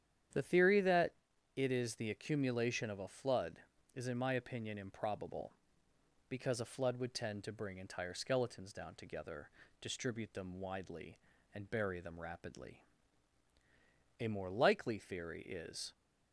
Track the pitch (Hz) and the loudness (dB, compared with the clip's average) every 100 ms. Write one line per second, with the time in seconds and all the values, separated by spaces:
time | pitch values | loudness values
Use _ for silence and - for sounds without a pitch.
0 | _ _ _ 139 - 180 180 208 185 175 | _ _ _ -2 4 6 8 8 6 6
1 | 170 _ _ _ _ - 135 127 120 - | 4 _ _ _ _ 0 2 2 0 -2
2 | 110 101 - 151 131 120 120 120 113 98 | -2 -2 0 2 4 4 2 2 -2 -4
3 | 92 - 135 120 85 85 - _ _ - | -6 -4 2 4 2 -6 -20 _ _ -6
4 | 123 123 131 127 - 123 110 104 98 - | -2 0 2 2 0 -6 -4 -6 -8 -2
5 | 110 95 85 - - _ _ _ _ _ | -2 -2 -4 -6 -8 _ _ _ _ _
6 | _ _ _ 127 135 120 117 - 127 123 | _ _ _ -4 0 0 -2 2 2 2
7 | 127 - 113 104 110 104 104 92 95 - | -4 -2 -4 -4 -6 -6 -6 -6 -8 -6
8 | 90 90 - 131 117 - 95 - 85 - | -4 -4 2 2 2 -2 -12 -10 -10 -10
9 | 90 78 76 76 71 - - _ - - | -8 -8 -6 -10 -12 -20 -20 _ -8 -4
10 | 127 110 107 104 92 92 95 95 87 82 | -2 -4 -6 -6 -8 -6 -4 -4 -6 -10
11 | - - _ _ _ 104 101 113 101 90 | -12 -16 _ _ _ -12 -4 0 0 -2
12 | 87 85 82 85 90 - 64 - _ _ | -8 -8 -8 -8 -10 -12 -14 -16 _ _
13 | _ _ _ _ _ _ _ _ _ _ | _ _ _ _ _ _ _ _ _ _
14 | _ _ 113 101 92 98 165 214 - 107 | _ _ -2 -2 -4 4 6 6 0 -4
15 | - 92 85 82 - 92 82 82 - _ | -4 -6 -6 -8 -8 -8 -8 -8 -10 _
16 | _ _ _ | _ _ _